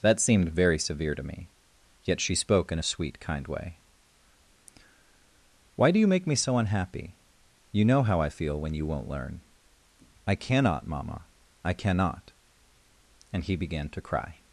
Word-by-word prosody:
That 110 Hz, +1 st, +5 dB
seemed 100 Hz, -8 st, +5 dB
very 85 Hz, 0 st, +4 dB
severe 75 Hz, -1 st, -2 dB
to 70 Hz, -, -9 dB
me, 90 Hz, +4 st, -12 dB, 0.5 s
yet -, -, 0 dB
she -, -, +1 dB
spoke -, -, +3 dB
in 80 Hz, -, -2 dB
a 80 Hz, -, -3 dB
sweet, -, -, -3 dB
kind 70 Hz, -4 st, -6 dB
way. 85 Hz, -2 st, -9 dB, 1.9 s
"Why 165 Hz, -, +6 dB
do 210 Hz, -, +4 dB
you 215 Hz, -, +7 dB
make 185 Hz, -2 st, +3 dB
me 150 Hz, -, +2 dB
so 125 Hz, 0 st, +3 dB
unhappy? 100 Hz, -5 st, -2 dB, 0.5 s
You 105 Hz, +1 st, +3 dB
know 135 Hz, +4 st, +6 dB
how 105 Hz, -8 st, +2 dB
I 75 Hz, -, +1 dB
feel 75 Hz, -1 st, -4 dB
when 75 Hz, +1 st, -5 dB
you 75 Hz, 0 st, -4 dB
won't 75 Hz, -4 st, -5 dB
learn." 70 Hz, -2 st, -8 dB, 0.9 s
"I 100 Hz, -, +3 dB
cannot, 130 Hz, +4 st, +1 dB
Mamma; -, -, -8 dB, 0.4 s
I 90 Hz, +1 st, 0 dB
cannot." 95 Hz, -2 st, -1 dB, 1.0 s
And -, -, -3 dB
he 95 Hz, -, -2 dB
began 75 Hz, -5 st, -5 dB
to -, -, -10 dB
cry. -, -, -6 dB
90 Hz, 165 wpm, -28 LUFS, 75-110 Hz, 1.9 s, you